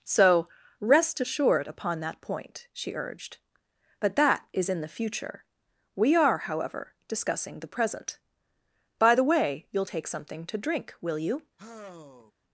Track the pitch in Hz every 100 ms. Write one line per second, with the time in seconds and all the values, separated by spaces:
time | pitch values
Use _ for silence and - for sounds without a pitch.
0 | - - 190 175 165 - _ _ 214 302
1 | 330 - 254 - 277 160 143 - 180 160
2 | 160 - - 180 - - - - - -
3 | - - - - _ _ _ _ _ _
4 | 202 202 294 165 _ 196 175 180 156 -
5 | 226 - - - _ _ _ _ _ -
6 | 240 339 294 165 - 160 - - - _
7 | - 220 - 165 - 151 - - 220 -
8 | - - _ _ _ _ _ _ _ _
9 | 226 240 262 330 160 143 _ 196 190 165
10 | - 156 147 156 165 214 247 339 - -
11 | 170 156 160 277 _ _ 214 226 202 175
12 | 147 127 110 _ _